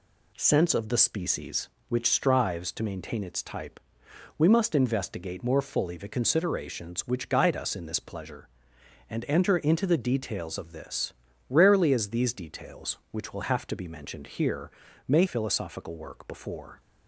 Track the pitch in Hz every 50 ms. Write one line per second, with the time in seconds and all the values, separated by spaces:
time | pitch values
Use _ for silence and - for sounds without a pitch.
0 | _ _ _ _ _ _ _ - - - 147 147 170 170 - 113 107 107 120 117
1 | - - - 98 90 - - - 76 67 67 - - - _ _ _ _ 117 120
2 | 117 - - - - 135 131 131 117 95 87 85 90 - - - 113 104 98 95
3 | - - - 110 101 90 - - - - - 92 78 76 _ - _ _ _ _
4 | _ - - - - - _ - 151 185 226 233 220 - - 143 131 113 113 101
5 | 92 - - 90 85 92 90 92 - 120 131 139 135 - - 127 98 85 90 85
6 | 101 107 - - 117 - - 165 170 170 117 78 73 - - - 87 85 87 -
7 | - 120 123 123 - _ 131 127 156 - - 71 69 - - 95 85 80 80 -
8 | _ - - 82 78 80 76 71 - _ _ _ _ _ _ _ - - - _
9 | _ _ 113 117 110 - 143 175 180 - 190 165 - 147 165 - 202 175 175 139
10 | 107 123 127 135 - - - 92 82 80 - - 82 82 82 78 - - - -
11 | - - - _ _ _ _ _ _ _ 127 151 180 202 208 190 180 151 135 120
12 | 101 98 110 117 127 120 - - 85 76 - - - 73 69 - - - - -
13 | _ _ - 107 - - - 101 - - 127 120 - - - 101 95 82 80 76
14 | 73 - - 78 71 - - - 160 127 82 71 69 - _ - - - - -
15 | _ - 135 160 190 185 - 120 107 104 - - 101 90 - - - - 85 80
16 | 78 71 69 _ - - - - - - - - 67 60 - - _ _ _ _
17 | _